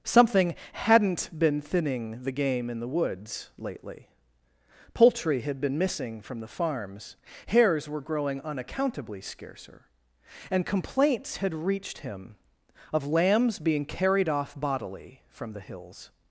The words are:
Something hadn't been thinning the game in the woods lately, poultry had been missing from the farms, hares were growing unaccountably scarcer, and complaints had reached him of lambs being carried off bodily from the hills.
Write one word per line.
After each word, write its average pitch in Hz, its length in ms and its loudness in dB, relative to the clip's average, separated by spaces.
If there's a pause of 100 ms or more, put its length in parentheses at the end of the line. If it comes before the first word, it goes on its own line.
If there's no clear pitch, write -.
Something 196 520 6 (180)
hadn't 208 640 4
been 151 240 4
thinning 127 600 -2
the 131 80 0
game 127 380 0
in 117 100 -4
the 117 80 -4
woods 117 680 -4
lately, 101 500 -10 (840)
poultry 170 480 6
had 139 180 -4
been 139 180 0
missing 127 440 -2
from 120 180 -10
the 110 80 -8
farms, 113 680 -6 (320)
hares 185 420 4
were 147 120 -6
growing 143 400 -2
unaccountably 135 800 -4
scarcer, - 640 -14 (640)
and 185 160 0
complaints 262 720 0
had 190 160 -2
reached 190 460 -4
him 101 360 -10 (580)
of 143 140 0
lambs 190 520 4
being 151 260 0
carried 190 440 2
off 143 300 -2
bodily 110 680 -4
from 113 240 -10
the 101 60 -8
hills. 90 520 -14 (200)